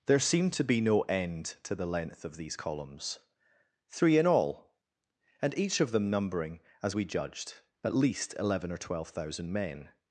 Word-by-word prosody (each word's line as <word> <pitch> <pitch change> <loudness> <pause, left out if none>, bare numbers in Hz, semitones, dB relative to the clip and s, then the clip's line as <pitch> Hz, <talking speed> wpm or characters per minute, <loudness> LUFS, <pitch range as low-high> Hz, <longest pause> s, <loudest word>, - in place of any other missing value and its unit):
There 140 +1 +7
seemed 170 +6 +4
to 155 - +2
be 125 -4 +3
no 110 -1 +5
end 85 -4 -2
to 100 - -4
the 95 -2 -4
length 85 -2 -5
of 80 -2 -9
these 80 -2 -7
columns, 75 -2 -6 0.7
three 160 -2 +5
in 160 - +6
all, 115 - +3 0.7
and 145 -1 0
each 190 -2 +2
of 140 - +2
them 105 -3 +2
numbering, 90 -5 -2 0.2
as 100 0 -2
we 105 0 0
judged, 90 - -5 0.3
at - - -1
least - - +2
eleven 95 -4 -1
or 85 - -5
twelve 85 -2 -6
thousand 85 +1 -6
men. 85 -9 -4
95 Hz, 180 wpm, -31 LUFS, 85-125 Hz, 0.7 s, There